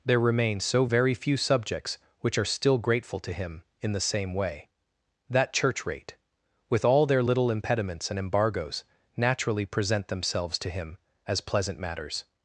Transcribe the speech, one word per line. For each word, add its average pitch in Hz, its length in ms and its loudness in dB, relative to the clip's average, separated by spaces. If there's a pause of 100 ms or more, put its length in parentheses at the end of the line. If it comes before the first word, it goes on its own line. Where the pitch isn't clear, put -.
There 123 160 4
remain 117 400 2
so 127 260 2
very 123 300 4
few 143 220 0
subjects 113 640 -2 (240)
which 117 160 0
are 107 80 2
still 135 320 2
grateful 117 420 -2
to 90 140 -8
him 85 300 -8 (180)
in 110 100 -2
the 98 80 -2
same 95 340 -2
way, 90 340 -4 (640)
that 127 220 2
church - 340 -2
rate, - 300 -8 (540)
with 113 140 2
all 139 220 6
their 135 180 2
little 123 280 2
impediments 104 600 -2
and 98 80 -2
embargoes, 95 680 0 (320)
naturally 117 480 0
present 101 440 -2
themselves 90 500 -4
to 95 120 -6
him 82 280 -8 (280)
as 101 140 -2
pleasant 95 380 -2
matters. 85 460 -8 (200)